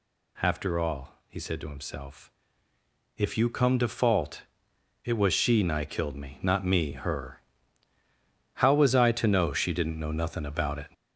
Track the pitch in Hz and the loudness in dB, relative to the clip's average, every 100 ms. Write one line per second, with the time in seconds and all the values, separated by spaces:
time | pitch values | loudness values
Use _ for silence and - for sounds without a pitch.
0 | _ _ _ - 90 87 95 85 82 71 | _ _ _ -2 -2 0 -2 0 -2 -4
1 | 67 _ _ 87 - 78 80 69 - 76 | -10 _ _ -12 -6 -6 -6 -10 -10 -10
2 | 69 - - _ _ _ _ _ _ _ | -12 -16 -20 _ _ _ _ _ _ _
3 | _ - 101 - 117 - 127 127 117 - | _ -4 -2 2 0 2 2 4 0 2
4 | 120 98 71 - - _ _ _ _ _ | 2 2 0 -10 -20 _ _ _ _ _
5 | - 113 101 - - 113 90 78 76 - | -6 2 2 2 2 4 2 0 -2 -4
6 | 76 69 71 - 92 95 90 92 76 67 | -4 -6 -10 -4 0 0 2 0 0 -4
7 | 90 73 65 - _ _ _ _ _ _ | -4 -4 -6 -16 _ _ _ _ _ _
8 | _ _ _ _ _ - 131 147 139 127 | _ _ _ _ _ 2 4 6 4 6
9 | 120 113 110 95 82 71 - 82 80 80 | 4 4 2 2 2 0 -2 -2 -2 -2
10 | 78 78 82 - 73 73 76 73 76 _ | -4 -2 -2 -4 -4 -2 -2 -4 -10 _
11 | _ | _